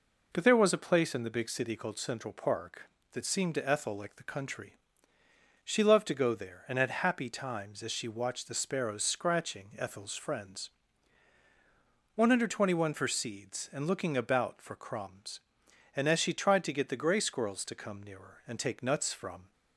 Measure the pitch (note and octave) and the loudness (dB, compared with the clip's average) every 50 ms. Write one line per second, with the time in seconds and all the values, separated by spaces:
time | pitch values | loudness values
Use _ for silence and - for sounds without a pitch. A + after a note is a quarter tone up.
0 | _ _ _ _ _ _ - F3 E3 B3 B3 A#3 G#3 F3+ E3+ D3 - - F3+ E3+ | _ _ _ _ _ _ -6 4 8 8 10 10 8 6 4 0 2 2 4 4
1 | E3 - - B2+ A2+ A2+ A2 A#2 A2+ - - - A#2+ A2 A2 - - A2 G#2 - | 4 2 -2 -4 -4 -2 -2 -4 -4 -4 -4 -4 -2 -4 -4 -4 -4 -8 -6 -6
2 | - - B2 A2+ - A2 - - - D3 A#2 E2+ F2 F2 - - - _ _ _ | -6 -6 -6 -6 -6 -10 -10 -4 0 0 0 0 -2 -10 -16 -20 -20 _ _ _
3 | _ _ - B2+ - - - G3 F#3 F3 D3 C#3+ C3 C3+ C#3+ - - A2+ G#2 G2+ | _ _ -10 -8 -4 -2 -2 0 0 0 0 -2 2 2 0 2 0 -6 -6 -6
4 | G#2 G2+ _ - - - - C#3+ C3+ C3+ - - G2+ G2 - _ _ _ _ - | -10 -12 _ -14 -14 -8 -6 -6 -6 -6 -10 -12 -14 -18 -20 _ _ _ _ -20
5 | _ _ _ _ _ _ _ _ _ _ _ _ _ - - - G#3 G#3 G#3+ G#3+ | _ _ _ _ _ _ _ _ _ _ _ _ _ -2 2 4 10 10 10 8
6 | G#3 - D3+ B2+ C3+ A#2+ A2+ G#2+ G2 F#2 F2+ F2+ - - B2+ B2+ C3 B2 - - | 8 0 0 2 2 2 2 0 -6 -12 -12 -18 -10 -4 2 2 2 2 2 0
7 | - F3+ F3 - C3+ A#2 - - C#3 C3 A#2+ G#2 G2 G#2 G#2 G#2 A#2 A2 - - | 0 0 0 0 -6 -8 -8 -8 -8 -6 -6 -6 -8 -10 -12 -10 -8 -6 -6 -6
8 | - A#2 G#2+ A2+ A#2+ B2 - - - - A#2+ - - _ C#3+ C3+ B2+ A2 G#2 G#2+ | -6 -6 -4 -2 -2 -2 -2 -6 -10 -8 -6 -6 -4 _ -2 -2 -2 -2 -2 -2
9 | - - - - - F3 E3+ E3+ D#3 - - G2+ F#2+ G2+ - - B2 A#2 - A2+ | -2 -2 -2 0 0 0 0 0 0 -4 -10 -12 -14 -16 -8 -8 -8 -8 -6 -12
10 | G2+ G#2 - - - - D3 A#2 G2+ G2 F#2+ - - - _ _ _ _ _ _ | -12 -10 -12 -10 -6 -4 -6 -6 -6 -10 -12 -14 -14 -14 _ _ _ _ _ _
11 | _ _ _ _ _ _ _ _ _ _ _ _ _ _ _ _ _ _ _ _ | _ _ _ _ _ _ _ _ _ _ _ _ _ _ _ _ _ _ _ _
12 | _ _ _ - A3+ A#3 B3+ A#3+ A#3 F#3 - - G#3 F#3 F3 E3 E3 D#3 D3 - | _ _ _ 4 6 6 6 4 4 0 2 2 2 2 4 2 2 0 0 -2
13 | C#3 A#2 - - - A#2+ G2+ G2+ G2+ G2 - - - - - C#3 C#3+ E3 G3 - | -2 -2 -2 -4 -4 -6 -10 -12 -16 -12 -10 -10 -10 -10 -8 -6 -2 -2 -2 0
14 | - E3+ C#3+ B2+ A2+ - C3 B2+ A#2 F#2+ - - - - G#2+ _ - - - A2 | 0 0 0 0 2 2 2 2 2 0 -6 -12 -14 -16 -14 _ -10 -8 -8 -8
15 | G2 F#2 F#2 G2 _ - - - _ _ _ _ _ - - - _ _ _ C#3 | -8 -10 -14 -18 _ -16 -16 -16 _ _ _ _ _ -20 -20 -20 _ _ _ 0
16 | C#3 D3+ E3 D#3 - F3+ D#3+ - - G3+ G3 F#3+ F3+ - C#3 C#3+ C3 - C#3 A#2+ | 2 4 4 4 2 -2 -2 2 4 4 4 4 4 0 -2 -2 -2 -2 -4 -2
17 | C3+ D#3+ F#3 A3 - - - C#3 A#2 G2+ F#2+ - - - A2+ - - A2+ G#2 G2+ | 0 0 2 2 0 -2 -2 -2 -2 -2 -4 -6 -10 -10 -10 -10 -10 -10 -10 -10
18 | G2+ G#2 G2 F#2+ F#2+ F#2 - - _ - A#2+ A2 - C3+ A2 - B2 B2+ C#3+ D#3+ | -12 -16 -16 -16 -18 -20 -20 -20 _ -10 -8 -4 -4 -4 -4 -2 0 0 0 0
19 | - - - - - F#2+ F2 F2+ F#2 _ _ _ _ _ _ | -2 -6 -6 -6 -10 -10 -10 -12 -18 _ _ _ _ _ _